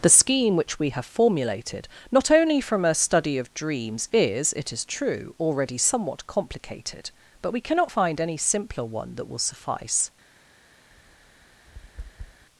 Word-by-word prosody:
The 170 - +6
scheme 245 -2 +9
which 155 - -2
we 150 -2 0
have 125 -2 -7
formulated 235 0 -1 0.2
not 265 +3 +3
only 310 -3 +6
from 210 -8 -1
a 160 - +4
study 155 -5 +2
of 125 -1 -7
dreams 115 -8 -5
is, 155 -8 +3
it 140 -5 -7
is 115 - -5
true, 280 - -5
already 140 -6 -2
somewhat 225 - +1
complicated, - - -8 0.3
but - - -4
we 245 - -3
cannot 325 +6 0
find 175 -7 -1
any 165 -1 -4
simpler 205 - -1
one 65 - -10
that - - -10
will - - -12
suffice. - - -1
165 Hz, 145 wpm, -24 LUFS, -, 0.3 s, scheme